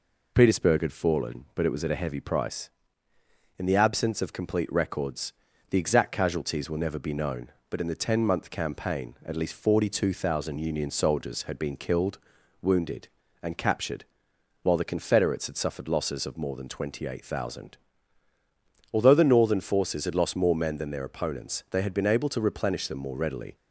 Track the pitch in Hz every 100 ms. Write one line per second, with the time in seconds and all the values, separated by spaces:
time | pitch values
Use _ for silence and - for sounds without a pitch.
0 | _ _ _ - 120 - 90 80 80 -
1 | 82 78 58 60 69 - 82 67 80 76
2 | 85 71 - 80 57 - - _ _ _
3 | _ _ _ _ _ - 92 98 110 110
4 | 113 107 92 - 87 90 - 85 78 -
5 | 69 65 - _ _ _ _ 95 82 117
6 | - - 92 85 71 76 73 78 82 73
7 | 78 73 73 64 62 _ _ 85 85 80
8 | - 113 113 92 - - 80 73 - 78
9 | 62 - - 80 80 - 110 107 107 -
10 | 98 92 90 78 76 73 80 78 73 -
11 | 80 76 65 60 - 69 76 69 - 85
12 | 95 - _ _ _ _ 90 92 80 58
13 | - _ _ _ 85 82 113 - - 58
14 | - _ _ _ _ _ 90 85 82 85
15 | - 113 87 69 - - 92 - 73 80
16 | - 69 69 78 73 64 64 - 71 -
17 | 73 64 - 71 60 58 50 - _ _
18 | _ _ _ _ _ _ _ _ _ 110
19 | 120 147 156 120 113 101 - 98 92 76
20 | 87 85 85 92 90 80 80 76 73 71
21 | 67 - 85 67 53 - _ 92 98 95
22 | 101 117 143 - 107 - 104 92 - 69
23 | 67 65 80 65 50 - _